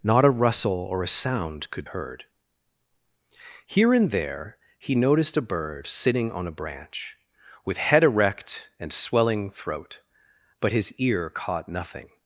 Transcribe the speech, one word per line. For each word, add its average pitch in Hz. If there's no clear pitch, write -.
Not 120
a 143
rustle 117
or 92
a 87
sound 85
could -
heard. 65
Here 226
and 220
there 78
he -
noticed 143
a 151
bird 78
sitting 117
on 87
a 85
branch, 76
with 98
head 156
erect 104
and -
swelling 113
throat, -
but 104
his 107
ear 101
caught 85
nothing. 85